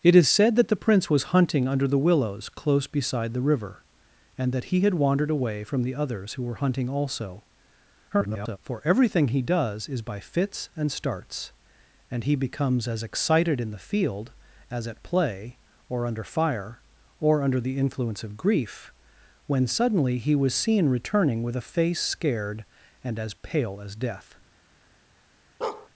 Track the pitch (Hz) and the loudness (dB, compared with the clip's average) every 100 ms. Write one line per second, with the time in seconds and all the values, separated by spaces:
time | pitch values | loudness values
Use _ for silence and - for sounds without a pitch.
0 | 170 175 156 - 220 226 - 208 - 208 | 10 8 6 4 4 4 2 2 4 4
1 | - 147 - 180 175 143 127 135 135 135 | 4 0 4 4 4 2 0 0 2 2
2 | 156 165 110 101 - - 151 143 135 147 | 4 2 2 -4 -12 -6 0 0 0 -4
3 | 123 123 117 120 135 139 101 92 _ _ | -2 -4 -2 -2 0 0 -2 -12 _ _
4 | _ _ _ - 127 127 - 180 202 175 | _ _ _ -4 -2 -2 0 2 2 2
5 | 139 139 151 151 120 104 104 135 123 127 | 2 2 0 0 -2 -4 -4 -2 -2 -2
6 | 147 107 101 - 123 117 139 127 127 139 | -4 -4 -8 -6 -6 -2 -2 -2 -2 -2
7 | 143 - 101 92 _ _ _ _ _ _ | -4 -4 -8 -10 _ _ _ _ _ _
8 | _ 202 - 104 107 101 - 117 156 214 | _ -2 -2 -4 -6 -10 -8 -4 2 4
9 | 240 175 135 135 123 175 120 104 127 131 | 4 4 2 0 0 0 0 -4 -8 -8
10 | 107 104 - 165 196 - - - 151 - | -6 -10 -4 -4 -2 -6 -12 -4 -4 -2
11 | 139 95 - - - _ _ _ _ _ | -6 -6 -10 -14 -14 _ _ _ _ _
12 | _ 120 120 143 127 - 139 123 117 113 | _ -6 -2 -2 -2 -2 0 0 -2 -6
13 | 110 - - 160 170 131 113 104 - 208 | -6 -6 2 2 2 -2 -4 -8 -4 -2
14 | 156 101 113 - - - - 120 113 107 | -2 -4 -10 -16 -20 -20 -8 -8 -8 -12
15 | - 180 143 95 110 - _ _ _ 123 | -4 0 0 -4 -12 -16 _ _ _ -4
16 | 120 110 104 - 160 117 98 120 _ _ | -2 -4 -4 -2 0 -2 -8 -14 _ _
17 | _ _ 151 151 139 127 120 135 135 - | _ _ 2 4 2 0 0 0 -2 0
18 | 120 104 107 104 185 208 113 - - _ | -4 -4 -10 -2 0 2 -2 -12 -20 _
19 | _ _ - _ - 135 127 - 240 208 | _ _ -20 _ -2 2 2 2 2 2
20 | 131 123 117 143 135 - - 220 151 127 | 2 0 0 2 2 0 0 2 4 2
21 | - 208 165 113 120 123 - - 165 170 | 0 2 2 0 -2 -4 -4 0 0 0
22 | - - 156 113 104 107 - _ - _ | -4 -2 -2 -2 -4 -8 -12 _ -20 _
23 | 127 110 110 - - 160 113 101 101 107 | -8 -6 -6 -10 -4 -2 -2 -6 -12 -6
24 | 120 92 - - _ _ _ _ _ _ | -6 -6 -14 -20 _ _ _ _ _ _
25 | _ _ _ _ _ _ 427 - - | _ _ _ _ _ _ -8 -8 -18